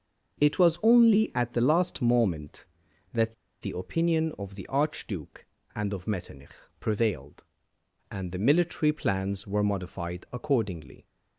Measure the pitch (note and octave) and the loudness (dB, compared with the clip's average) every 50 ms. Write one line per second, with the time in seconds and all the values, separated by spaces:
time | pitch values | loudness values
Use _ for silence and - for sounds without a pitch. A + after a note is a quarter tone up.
0 | _ _ _ _ _ _ _ _ D3 D3 - - F3+ E3+ E3 - - A3+ A#3+ A#3+ | _ _ _ _ _ _ _ _ 0 2 4 4 2 2 2 2 4 6 6 8
1 | A#3 A3+ A3 A3 A3 - - B2 B2 A#2+ - - A#2+ C#3 D#3 F3 F3+ - - - | 6 6 6 4 2 0 0 -2 -2 0 0 2 2 4 4 2 0 -2 -2 0
2 | B2 A#2 A#2+ B2 A#2 F#2+ E2 D#2 D2+ D2 - - - _ _ _ _ _ _ _ | 2 4 4 4 4 2 0 -4 -8 -12 -14 -20 -20 _ _ _ _ _ _ _
3 | _ _ - A2+ A2+ A2 - _ _ _ _ _ - G2+ - F2+ - - - E3 | _ _ 0 0 0 0 -2 _ _ _ _ _ -8 -6 -6 -6 -8 -4 -2 0
4 | E3+ E3+ E3 D#3+ D#3+ D#3+ - - G2+ F#2+ G2 G2 - - - C#3 D3+ D#3 - - | 0 2 2 0 0 -2 -4 -6 -10 -8 -8 -10 -10 -4 -2 -2 -2 -2 -4 -12
5 | - - G#2+ E2 D2 _ _ - - _ _ _ _ _ _ A2+ G#2 G2+ G2+ F#2 | -6 -6 -6 -6 -6 _ _ -20 -20 _ _ _ _ _ _ -4 -2 -2 -2 -4
6 | - A2+ G#2 F2+ - - - C2+ C2+ - - - - _ _ _ - A#2 G#2+ G2+ | -4 -4 -4 -4 -6 -10 -14 -16 -16 -18 -20 -20 -20 _ _ _ -4 -4 0 2
7 | A#2 A2 F2 C#2 C2+ D2 - - _ _ _ _ _ _ _ _ _ _ _ _ | 0 0 0 -4 -10 -16 -20 -20 _ _ _ _ _ _ _ _ _ _ _ _
8 | _ _ - G2 F#2 F2+ F2+ F2+ G2+ B2+ D3+ F3 E3+ E3+ - - D#3+ D3+ D3+ - | _ _ -6 -6 -4 -4 -2 0 2 2 2 2 0 -2 -4 -2 0 0 0 0
9 | - A#2+ F#2+ F#2+ F#2+ G2 G2+ G2 - G2 G2 G#2 G#2 G#2 G2+ G2 F2+ F2 - - | -2 0 0 0 -2 -2 -4 -4 -6 -4 -2 0 0 0 0 -2 -4 -8 -8 -6
10 | E2+ F2 F2+ F2+ - _ - A#2+ - - C#3 A#2+ G#2+ F#2+ F2 E2 A#1+ B1 G1+ - | -6 -6 -6 -8 -10 _ -12 -10 -2 0 0 0 2 -2 -6 -8 -10 -14 -16 -18
11 | _ _ _ _ _ _ _ | _ _ _ _ _ _ _